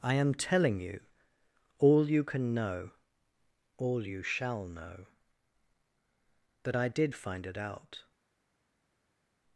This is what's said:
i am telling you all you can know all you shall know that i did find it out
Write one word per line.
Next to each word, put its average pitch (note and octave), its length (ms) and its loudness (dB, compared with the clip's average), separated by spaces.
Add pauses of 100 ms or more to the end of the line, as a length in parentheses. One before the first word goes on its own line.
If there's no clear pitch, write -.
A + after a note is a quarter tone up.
i B2+ 120 2
am C#3+ 180 4
telling C#3 460 2
you F2+ 220 -8 (760)
all D3 320 6
you D3+ 140 4
can B2+ 300 -2
know F#2 380 -2 (840)
all B2 280 -2
you F#2+ 180 -8
shall A#2 440 -4
know F2 380 -12 (1600)
that B2 140 -2
i B2 140 2
did C#3+ 280 0
find F#2 320 -8
it F#2 120 -10
out - 480 -10 (1500)